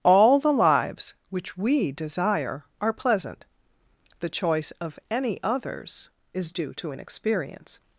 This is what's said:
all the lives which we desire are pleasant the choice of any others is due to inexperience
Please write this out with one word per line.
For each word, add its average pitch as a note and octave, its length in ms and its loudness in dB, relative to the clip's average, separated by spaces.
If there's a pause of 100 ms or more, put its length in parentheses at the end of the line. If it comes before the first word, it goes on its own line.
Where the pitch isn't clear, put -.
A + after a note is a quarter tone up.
all G#3+ 360 8
the D4 140 2
lives D#3 600 2 (160)
which - 280 -8
we A3 340 0
desire D3+ 720 -2 (160)
are A3 120 0
pleasant F#3 520 -2 (760)
the E3+ 80 -4
choice D#3+ 420 0 (100)
of D#3+ 180 -8 (120)
any A#3+ 320 -2
others - 680 -4 (240)
is F3+ 180 -4
due C#3 220 -4
to D3+ 180 -8
inexperience - 880 -6 (200)